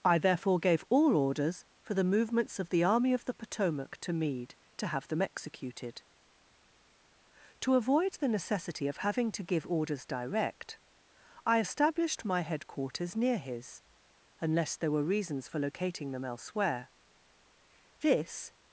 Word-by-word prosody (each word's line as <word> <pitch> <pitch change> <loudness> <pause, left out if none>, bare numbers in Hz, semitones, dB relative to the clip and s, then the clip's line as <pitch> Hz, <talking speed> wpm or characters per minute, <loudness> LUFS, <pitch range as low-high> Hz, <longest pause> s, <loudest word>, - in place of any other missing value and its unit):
I 175 -2 +7
therefore 185 +2 +3
gave 165 -2 +3
all 280 +3 +7
orders 145 +4 +1 0.2
for - - -5
the 190 -1 +3
movements 225 +4 +2
of 185 -3 -3
the 170 0 +4
Army 235 +7 +5
of 250 - -1
the 250 - -3
Potomac 180 -11 -3
to 175 - -4
Meade 145 -7 -3 0.2
to 210 - -2
have 140 -6 -3
them 160 +3 -1
executed. 130 -9 -6 1.6
To 260 0 +4
avoid 285 - +3
the 285 - -1
necessity 185 - -1
of 140 - -4
having 225 +3 0
to 200 - -4
give 170 -2 -1
orders 155 -5 -2
direct, 130 - -3 0.7
I 230 0 +5
established 310 +5 +1
my 180 -3 +1
headquarters 155 +2 -5
near 245 0 +2
his, 125 -4 -9 0.6
unless 160 0 +1
there 160 -2 -1
were 150 -1 +2
reasons 170 - -1
for 155 - -4
locating 145 0 -3
them 130 0 -5
elsewhere. 130 - -2 1.1
This - - +1
175 Hz, 145 wpm, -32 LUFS, 150-220 Hz, 1.6 s, I